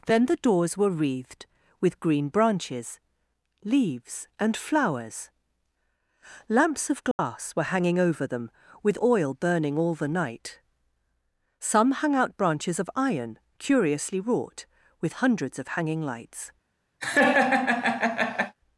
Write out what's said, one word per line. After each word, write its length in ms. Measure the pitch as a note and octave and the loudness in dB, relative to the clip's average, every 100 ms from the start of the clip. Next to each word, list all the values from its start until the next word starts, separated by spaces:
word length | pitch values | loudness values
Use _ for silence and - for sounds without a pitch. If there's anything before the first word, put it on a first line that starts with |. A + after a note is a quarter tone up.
| - | 2
Then 180 | A3+ | 2
the 120 | B3 E4+ | 4 2
doors 400 | B3+ F3+ E3+ F#3+ | 2 2 2 0
were 120 | G3+ | 0
wreathed 560 | E3 D3 C3 B2 - - _ _ _ | 2 -2 -2 -10 -20 -20 _ _ _
with 200 | F3+ - | -2 0
green 300 | E3+ D3 C#3+ | 0 0 2
branches, 720 | G3+ A3+ F#3+ - B2 A#2 - _ _ _ _ _ _ | 2 2 2 -4 -10 -10 -16 _ _ _ _ _ _
leaves, 640 | G#3 C#4 G#3 B2 - - - - | 0 2 2 -4 -10 -16 -16 -2
and 180 | G#3+ G#3+ | -2 -2
flowers: 720 | - D4+ A#3+ B2+ A2+ - - _ _ _ _ _ _ _ _ _ - - - | 0 0 2 -2 -6 -14 -16 _ _ _ _ _ _ _ _ _ -20 -20 0
lamps 400 | A3+ E4 C#4 - | 4 4 0 -4
of 140 | C#4+ | -2
glass 500 | - - C#3 - - | -2 -2 -4 -6 -6
were 140 | - D3 | -4 -2
hanging 300 | F#3 F3 F3+ | 0 2 2
over 260 | F3+ D#3 | 2 0
them 240 | C3+ B2 A#2 _ _ - | -4 -6 -8 _ _ -4
with 160 | G#3 G3 | -2 2
oil 380 | A#3+ A#3 C#3+ | 2 4 2
burning 420 | C3 F3 E3+ D3 D3 | -2 0 2 0 0
all 160 | E3+ | -2
the 160 | D#3+ D3+ | -2 -2
night: 480 | F#3 C#3+ A#2 - - _ _ _ _ _ _ _ _ _ _ | -2 -4 -6 -16 -20 _ _ _ _ _ _ _ _ _ _
some 420 | - A3 A#3+ C4 | 0 4 4 2
hung 140 | D4+ | 0
out 200 | C4+ A#3+ | 2 0
branches 440 | - F#3 D3 - E3+ | 0 0 0 -2 -4
of 100 | F3+ | -4
iron 420 | - C4+ D#3+ A#2 A2 _ _ | -2 -2 -2 -6 -12 _ _
curiously 600 | - C4+ E3 D3 - F#3+ | 2 4 4 0 -2 -4
wrought 460 | G#3+ G3 - - - _ _ _ | -2 -2 -2 -12 -20 _ _ _
with 200 | E3 - | -6 0
hundreds 400 | C4 G#3 C#3 - | 2 2 -2 -6
of 160 | B2+ - | -8 -4
hanging 240 | D#3+ D#3+ | -2 -4
lights. 500 | D3+ A#2 - - - _ _ _ _ _ - C#4+ C4 C#4 B3+ C4 B3+ A#3 A3 A#3 A3+ - A3+ - A#3+ _ _ | -4 -8 -12 -16 -16 _ _ _ _ _ 0 4 4 4 4 2 0 0 -2 -2 -2 -2 -4 -4 -6 _ _